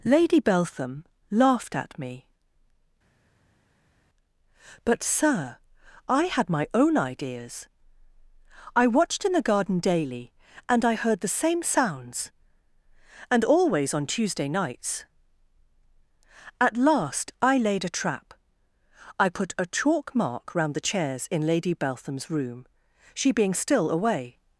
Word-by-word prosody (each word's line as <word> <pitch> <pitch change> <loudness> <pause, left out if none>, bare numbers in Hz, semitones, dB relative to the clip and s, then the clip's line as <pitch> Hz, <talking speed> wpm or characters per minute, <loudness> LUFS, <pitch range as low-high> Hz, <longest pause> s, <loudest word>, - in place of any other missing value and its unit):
"Lady 320 +6 +5
Beltham 170 - -1 0.2
laughed 250 +2 +3
at - - -7
me. 125 -1 -11 2.6
But, 235 0 +1
sir, 305 -1 +1 0.5
I 275 +6 +3
had 255 - -1
my 150 -3 -1
own 295 +7 +4
ideas. 125 - -6 1.1
I 245 +1 +6
watched 320 - +2
in 395 - +2
the 335 - +3
garden 200 -6 +1
daily 140 -10 -2 0.4
and 245 -1 +3
I 230 -1 +3
heard 220 -2 0
the 205 -1 -1
same 335 +2 +1
sounds 140 - -1 1.0
and 240 -2 +3
always 290 - +3
on 150 -2 -2
Tuesday 170 - -2
nights. 160 -6 -4 1.5
At 245 -1 +3
last 300 +5 +1
I 265 +2 +5
laid 205 -6 0
a 180 - -6
trap; - - -4 0.9
I 200 -2 +5
put 190 +2 -5
a 185 - 0
chalk 285 - -1
mark 180 - -3
round 155 -3 -1
the 155 - -3
chairs 145 - -2
in 160 -4 -2
Lady 165 +2 0
Beltham's 135 -1 -6
room, 125 -5 -5 0.5
she 270 -1 +2
being 210 -6 +2
still 205 - +1
away. 160 - -2
195 Hz, 125 wpm, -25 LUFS, -, 2.6 s, I